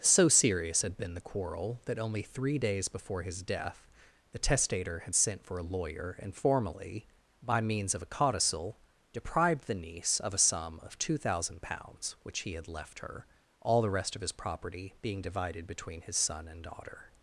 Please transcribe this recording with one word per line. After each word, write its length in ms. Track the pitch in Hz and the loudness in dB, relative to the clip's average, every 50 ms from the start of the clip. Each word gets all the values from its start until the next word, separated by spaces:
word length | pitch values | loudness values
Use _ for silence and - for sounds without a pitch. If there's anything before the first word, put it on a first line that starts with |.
| - | 8
So 260 | - - - 180 151 | 8 8 10 10 10
serious 520 | - - - 120 95 87 82 82 82 - | 10 8 8 6 4 2 0 0 0 0
had 160 | - 98 90 | 0 0 -2
been 160 | - 110 87 85 | -4 -6 -4 -6
the 80 | 87 | -8
quarrel 580 | - - - 104 92 87 82 85 87 110 123 120 - | -10 -6 -4 -4 -2 -2 -2 -2 -2 -2 -4 -4 -4
that 140 | - 123 110 | -6 -4 -2
only 240 | 113 110 107 104 104 | -2 -2 -2 -4 -4
three 340 | - - 127 131 139 147 | -6 -4 -2 0 0 2
days 300 | 139 120 104 98 98 92 | 2 2 2 2 0 -2
before 340 | - - - - - 101 90 | -2 -4 -6 -6 -4 -4 -4
his 220 | 85 92 85 92 90 | -2 -4 -6 -6 -4
death 420 | - 101 82 78 - - - - - - - - - _ _ _ _ | -4 -4 -2 -4 -6 -8 -10 -20 -20 -20 -20 -20 -20 _ _ _ _
the 80 | - 120 | -6 0
testator 640 | - - 143 135 - - 113 92 90 85 85 85 - | 2 4 4 4 4 2 2 -2 -2 -4 -6 -6 -6
had 100 | - | -2
sent 300 | - - - 113 98 - | 2 2 2 2 0 -6
for 160 | - - 95 87 | -8 -8 -6 -6
a 40 | |
lawyer 520 | 85 85 95 92 85 78 78 87 - 90 90 - | -4 -2 -2 -2 -2 -4 -6 -6 -8 -8 -8 -8
and 120 | - 98 | -10 -10
formally, 760 | - - - 139 135 135 110 87 78 - 92 92 98 110 - - _ _ _ _ _ _ | -10 2 4 4 4 4 2 0 -4 -8 -10 -8 -8 -10 -10 -12 _ _ _ _ _ _
by 180 | - 117 117 113 | -2 2 2 2
means 340 | 110 110 110 107 98 95 - | 4 2 2 0 0 0 -2
of 80 | 90 | -4
a 60 | 85 - | -4 -8
codicil, 680 | - - 143 135 107 87 - - - 80 85 104 - _ - _ _ _ _ _ | 2 2 4 4 4 2 0 0 0 -2 -4 -6 -8 _ -20 _ _ _ _ _
deprived 540 | - 117 - - - 165 170 175 165 131 - | -12 -10 -10 0 4 4 6 6 4 2 -2
the 80 | - 110 | -4 -4
niece 460 | 92 82 82 82 85 - - - - | -4 -4 -8 -10 -4 -2 -2 0 0
of 120 | - 107 | 0 -2
a 60 | 95 95 | 2 4
sum 400 | - - - 82 82 82 80 80 | 4 4 4 0 -6 -6 -8 -10
of 140 | - - - - | -14 -16 -8 -6
two 180 | - - 160 | -2 -2 -2
thousand 440 | 143 - 113 92 85 85 - 82 87 | 0 2 0 0 0 0 -4 -6 -10
pounds 540 | - - 87 - - - - - - - - _ | -8 -8 -8 -8 -8 -14 -14 -8 -8 -10 -10 _
which 180 | _ - - - | _ -8 -8 -6
he 120 | - 107 | -6 -4
had 160 | 82 82 82 - | -6 -6 -8 -8
left 320 | 82 78 78 - - - | -10 -10 -10 -10 -12 -12
her, 260 | - - - - - _ _ _ _ _ _ _ | -12 -10 -12 -12 -14 _ _ _ _ _ _ _
all 200 | - 120 113 117 | 2 4 6 6
the 100 | 113 104 | 6 4
rest 240 | 98 95 92 - - | 2 0 0 -2 -6
of 60 | 98 | -4
his 100 | 95 85 | -6 -6
property 640 | - - - 92 82 - - 92 90 90 95 95 - - | -6 -4 -4 -4 -4 -4 -6 -10 -8 -8 -12 -12 -14 -6
being 200 | - 113 101 98 | -6 -4 -4 -4
divided 460 | 92 95 90 98 90 87 85 87 82 | -4 -4 -2 -2 -4 -4 -4 -8 -8
between 360 | 85 85 - - - 82 82 | -8 -10 -10 -8 -10 -10 -10
his 120 | - - - | -10 -4 0
son 320 | - - - 80 78 80 | 0 0 0 -2 -6 -10
and 160 | 80 80 82 | -12 -14 -12
daughter. 480 | 80 82 - - - - - - - - _ _ | -12 -12 -12 -12 -12 -14 -14 -16 -18 -20 _ _